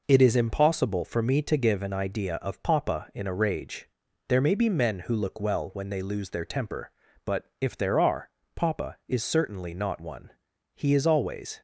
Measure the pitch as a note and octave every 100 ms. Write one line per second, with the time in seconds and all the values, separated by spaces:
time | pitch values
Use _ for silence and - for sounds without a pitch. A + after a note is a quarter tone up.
0 | - C3+ B2+ A#2+ A#2 - D3+ - A#2 F#2
1 | E2 A#2+ A2+ C#3 D3 D3 A#2 G2+ G2 G2
2 | G2 G#2+ F#2+ E2 G2 - - D#3 - D#2
3 | - - G2 F#2 G#2+ E2+ C2+ - - _
4 | _ _ - B2+ C#3 G3+ A#3 E3+ A#2+ F#2+
5 | - A2+ G2 - G#2 F#2+ D#2 F#2+ G2 G2
6 | F#2+ G#2 G2 F2+ E2+ C3 A2+ C2+ - _
7 | _ _ - G2 _ _ C3 - F#2+ A#2+
8 | E3+ C#2+ - _ _ - E3 - C2+ -
9 | - B2 - D#3+ - G2 F2 F2 G2+ -
10 | E2 B1+ - _ _ _ _ _ C#3+ C#3+
11 | D#3 D#3 F#2 A1 - -